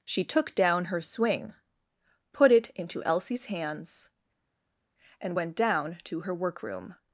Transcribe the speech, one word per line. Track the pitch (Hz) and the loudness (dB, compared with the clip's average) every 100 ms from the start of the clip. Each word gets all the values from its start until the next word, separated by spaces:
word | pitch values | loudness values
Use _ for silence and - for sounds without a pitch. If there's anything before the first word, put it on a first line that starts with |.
She | - - | -4 -4
took | 180 320 311 | 0 0 0
down | - 180 175 | 2 4 4
her | 175 175 | 0 -4
swing, | 165 - 226 170 - - _ _ _ _ _ _ _ | -2 0 0 0 -4 -16 _ _ _ _ _ _ _
put | - 277 | 4 8
it | 233 226 | 8 4
into | - 170 - | -10 -8 -4
Elsie's | - 170 - 247 | 0 0 0 -6
hands, | - 180 151 151 165 - - _ _ _ _ _ _ _ _ _ _ _ | -4 -4 -4 -6 -8 -10 -10 _ _ _ _ _ _ _ _ _ _ _
and | 185 180 | -4 -2
went | 170 165 | -4 0
down | 226 170 147 170 | 2 2 -2 -10
to | - 160 | -8 -8
her | 185 | -6
workroom. | 175 180 170 110 95 90 180 _ | -4 -4 -4 -8 -8 -10 -18 _